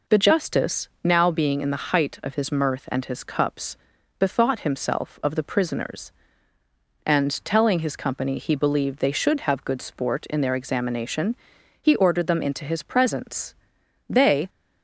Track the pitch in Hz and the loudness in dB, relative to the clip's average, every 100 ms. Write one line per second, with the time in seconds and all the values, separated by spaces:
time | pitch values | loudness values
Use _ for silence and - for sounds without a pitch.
0 | _ 214 202 320 - - - - - _ | _ 4 6 4 2 0 0 -4 -10 _
1 | 175 175 175 160 147 139 143 143 - 175 | 2 4 4 2 0 0 -2 -4 0 0
2 | 151 - 151 - 139 143 139 127 - 131 | 0 -4 -8 -6 -2 0 0 -2 -4 -6
3 | 131 123 - - - - - - _ _ | -4 -10 -6 -2 -2 -4 -14 -14 _ _
4 | _ _ 190 - 233 247 151 139 - - | _ _ 0 2 2 2 -2 -2 -2 -4
5 | - - 147 160 151 - 175 135 - - | -4 -4 -2 -2 -2 -2 -2 -4 -6 -10
6 | - _ _ _ _ _ _ _ _ _ | -18 _ _ _ _ _ _ _ _ _
7 | - 147 139 - - 214 226 175 156 - | 0 2 2 -4 0 2 4 2 -2 -4
8 | 139 131 139 135 - 143 147 143 139 139 | -4 -2 -4 -4 -2 0 2 2 -2 0
9 | 143 147 - 302 - 139 - 131 - - | -2 0 0 0 0 -2 -2 -6 -6 -4
10 | 123 123 - 151 131 131 131 127 123 120 | -2 -2 -2 -2 0 -2 -2 -4 -2 -4
11 | 117 - 185 240 _ _ _ _ - 294 | -4 -4 -4 -4 _ _ _ _ 2 4
12 | 185 170 165 170 143 143 - 165 - 254 | 4 2 0 0 0 -4 -6 -6 0 2
13 | 254 131 - - - _ _ _ _ _ | 2 0 -8 -12 -12 _ _ _ _ _
14 | _ 247 262 143 185 _ _ _ | _ 4 4 4 -2 _ _ _